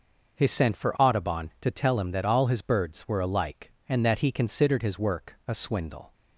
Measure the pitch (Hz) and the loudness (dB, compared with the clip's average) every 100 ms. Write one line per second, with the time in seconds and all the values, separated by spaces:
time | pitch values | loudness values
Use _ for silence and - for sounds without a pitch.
0 | _ _ _ _ 139 - 123 - 123 - | _ _ _ _ 0 4 2 2 -2 4
1 | 131 107 90 85 80 _ 123 - 131 120 | 4 4 -2 -4 -6 _ -4 0 0 0
2 | 92 92 98 120 127 120 - 113 85 - | 0 -2 2 2 2 0 0 0 0 -6
3 | - 104 92 98 78 - - _ - 127 | -4 -2 0 -2 -4 -8 -20 _ -4 0
4 | 117 110 143 - 117 - 147 135 110 95 | 2 2 0 0 -2 2 2 2 -2 -2
5 | 104 87 - - - 113 - 104 80 76 | -2 -2 -6 -14 -6 -6 -2 -4 -4 -10
6 | - _ _ | -18 _ _